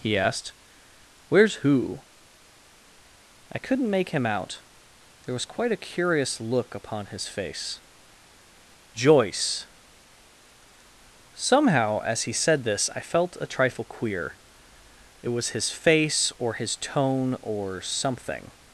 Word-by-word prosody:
he 110 -3 +1
asked.« 95 - -1 0.8
Where's 210 0 +7
who?" 140 -3 +1 1.5
I - - -6
couldn't 265 -2 -1
make 190 -2 0
him 145 -6 -1
out 105 -2 -3 0.7
There 125 - -5
was 125 - -3
quite 235 0 -3
a 205 - -4
curious 165 -9 0
look 120 +1 -2
upon 105 +1 -9
his - - -7
face. - - -6 1.2
"Joyce!" 140 +7 +4 1.7
Somehow, 220 - +4
as 115 +1 -1
he 120 - -5
said 155 +3 +3
this, 105 -4 +1
I - - -6
felt 175 +2 -1
a - - -5
trifle 130 -3 0
queer. 110 -5 -6 0.8
It - - -5
was 120 0 -1
his 110 -3 -1
face, 155 -2 +4
or 115 -2 -3
his 115 -2 -3
tone, 130 -3 0
or 95 -4 -6
something. - - -4
125 Hz, 120 wpm, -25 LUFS, 115-165 Hz, 1.7 s, Where's